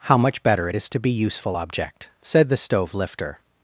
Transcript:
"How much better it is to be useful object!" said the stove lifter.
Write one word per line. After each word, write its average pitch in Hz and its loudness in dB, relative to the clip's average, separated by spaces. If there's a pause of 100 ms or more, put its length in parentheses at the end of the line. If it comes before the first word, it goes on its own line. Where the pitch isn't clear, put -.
"How 135 6
much 127 2
better 90 2
it 90 -4
is - -4
to 127 -4
be 120 0
useful 107 -2
object!" 85 -8 (120)
said 156 4
the 131 2
stove 95 -2
lifter. 87 -6 (240)